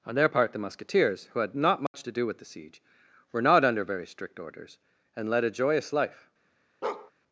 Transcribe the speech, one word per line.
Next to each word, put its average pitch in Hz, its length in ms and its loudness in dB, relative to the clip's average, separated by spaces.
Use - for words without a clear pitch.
On 113 100 -8
their 151 140 4
part 127 260 2
the 110 60 -6
Musketeers, 104 720 0
who 123 60 -2
had 107 180 -4
not 156 260 2
much - 240 -8
to 120 100 -10
do 120 140 -2
with 104 120 -8
the - 60 -20
siege, - 380 -20
were 117 100 -2
not 156 220 6
under 110 200 2
very 90 220 -6
strict - 320 -14
orders 80 400 -14
and 110 160 -6
led 117 140 2
a 113 60 0
joyous 135 420 -2
life. - 360 -4